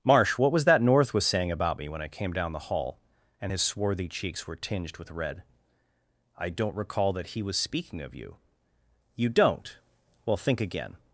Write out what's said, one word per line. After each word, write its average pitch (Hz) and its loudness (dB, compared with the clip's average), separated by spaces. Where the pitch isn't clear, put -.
"Marsh, 127 6
what 139 4
was 156 2
that 160 8
North 127 6
was 104 2
saying 90 2
about 85 0
me 73 -8
when 78 -8
I 78 -8
came 92 -6
down 85 -2
the 76 -6
hall?" 73 -4
and 98 -4
his 95 -2
swarthy 98 -2
cheeks - -8
were 82 -8
tinged 87 -6
with 82 -14
red. 80 -6
"I 87 -4
don't 104 -4
recall 98 0
that 90 -6
he 113 -8
was 98 -4
speaking 147 -6
of 67 -12
you." 53 -14
"You 117 0
don't? 120 2
Well, 107 2
think 123 0
again. 87 -6